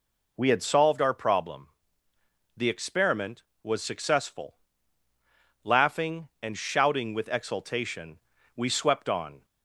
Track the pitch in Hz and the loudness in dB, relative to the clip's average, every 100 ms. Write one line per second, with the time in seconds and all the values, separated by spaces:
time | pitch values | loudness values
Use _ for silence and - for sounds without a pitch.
0 | _ _ _ - 131 110 - 143 151 143 | _ _ _ -2 2 2 4 4 4 4
1 | 135 127 113 98 82 71 69 _ _ _ | 0 0 2 2 0 -16 -18 _ _ _
2 | _ _ _ _ _ - 120 110 - 180 | _ _ _ _ _ -4 -2 -2 -6 0
3 | 190 113 98 120 _ _ 110 110 - 104 | 2 2 -4 -8 _ _ -4 -4 -4 -8
4 | - 147 - - 73 _ _ _ _ _ | 0 0 0 -14 -16 _ _ _ _ _
5 | _ _ _ _ _ _ 104 123 147 - | _ _ _ _ _ _ 2 4 4 0
6 | 160 165 160 _ 113 107 - 147 139 139 | -6 -6 -14 _ -10 -8 -4 2 2 2
7 | 113 110 - 120 - 101 - 120 113 - | -2 -4 -2 -4 -4 -8 -4 -6 -6 -8
8 | 82 82 _ _ _ - 123 - 147 117 | -12 -18 _ _ _ -6 -2 0 0 0
9 | - 95 76 71 _ _ | -2 -4 -4 -16 _ _